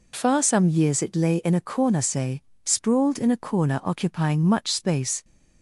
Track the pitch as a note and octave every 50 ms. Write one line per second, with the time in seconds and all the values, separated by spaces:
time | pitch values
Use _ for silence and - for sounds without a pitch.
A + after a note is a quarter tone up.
0 | _ _ - - - B3 C4+ D4 C#4+ - A#3 G#3 F#3 E3+ D#3 D#3+ D#3 D3+ C#3+ -
1 | D#3+ - - E3 E3 E3 E3 E3+ - E3+ F3 F3 _ - - - C4 C4 G#3 D3+
2 | B2+ - - C#3 C3 C3 C3 C#3 _ _ - _ _ - - - - A3 A#3+ B3+
3 | C#4 C#4+ C#4 - - A#3 B3 - - - - F#3 D#3+ C#3 C3+ C3+ - F#3 F3 -
4 | - F3 - E3 D#3+ D3+ D3+ D3+ D#3+ F3+ A3 - _ - - - - F#3+ D#3+ C3+
5 | C3 - - - _ _ _ _ _ _ _ _